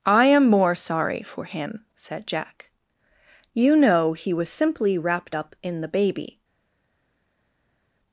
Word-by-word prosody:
"I 210 Hz, +5 st, +6 dB
am 280 Hz, -2 st, +6 dB
more 190 Hz, -4 st, +4 dB
sorry 165 Hz, -2 st, -2 dB
for -, -, -13 dB
him," 205 Hz, +7 st, -10 dB
said -, -, -9 dB
Jack; -, -, -8 dB, 0.8 s
"you 260 Hz, +6 st, +4 dB
know 170 Hz, -, +4 dB
he 165 Hz, +3 st, -6 dB
was 170 Hz, -1 st, -2 dB
simply 220 Hz, -, 0 dB
wrapped 175 Hz, -1 st, -4 dB
up 155 Hz, 0 st, -8 dB
in 175 Hz, -3 st, -7 dB
the 160 Hz, -, -7 dB
baby." 190 Hz, +2 st, -3 dB
180 Hz, 135 wpm, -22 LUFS, 165-225 Hz, 0.8 s, I